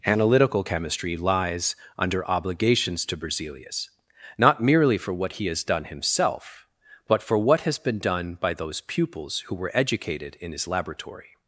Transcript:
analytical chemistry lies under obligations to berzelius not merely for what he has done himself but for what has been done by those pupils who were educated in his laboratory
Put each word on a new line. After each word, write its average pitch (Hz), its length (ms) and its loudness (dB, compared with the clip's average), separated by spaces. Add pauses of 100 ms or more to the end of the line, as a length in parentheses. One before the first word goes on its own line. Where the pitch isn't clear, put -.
analytical 110 580 4
chemistry 85 560 -4
lies 87 580 0 (220)
under 92 280 -2
obligations 92 800 0
to 87 120 -6
berzelius 76 720 -8 (480)
not 120 260 6
merely 139 340 4
for 95 160 -4
what 92 200 -4
he 104 140 -4
has 82 160 -2
done 82 220 0
himself - 840 -4 (400)
but 110 140 4
for - 160 0
what 123 240 4
has - 180 -2
been 113 200 -2
done 87 360 -2
by 87 180 0
those 80 280 -6
pupils - 680 -4
who - 80 -6
were 90 180 -4
educated 85 680 -2
in 87 140 -8
his 71 140 -6
laboratory 87 640 -6 (160)